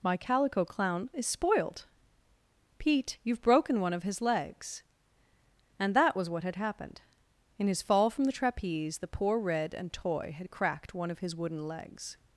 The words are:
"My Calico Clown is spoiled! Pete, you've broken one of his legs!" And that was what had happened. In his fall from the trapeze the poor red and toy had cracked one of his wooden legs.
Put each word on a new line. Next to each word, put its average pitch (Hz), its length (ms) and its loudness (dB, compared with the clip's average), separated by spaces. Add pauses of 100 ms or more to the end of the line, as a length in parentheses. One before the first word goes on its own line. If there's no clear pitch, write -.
"My 180 140 2
Calico 262 480 2
Clown 185 480 -4
is 262 140 -4
spoiled! - 580 0 (920)
Pete, 294 440 0
you've 226 200 -2
broken 247 360 6
one 180 140 0
of 175 80 -4
his 190 180 -4
legs!" - 600 -2 (1000)
And 196 160 0
that 294 220 6
was 180 140 -2
what 170 160 -4
had 180 100 -4
happened. - 460 -6 (560)
In 202 100 2
his 190 140 2
fall 208 300 6
from 269 140 0
the 269 60 2
trapeze 165 680 -2
the 175 80 -8
poor 208 320 0
red 160 340 0
and 180 180 -6
toy 160 460 -4
had 180 140 -12
cracked 156 420 -2
one 175 160 -4
of 170 100 -6
his 175 160 -6
wooden 160 320 -4
legs. - 500 -12 (180)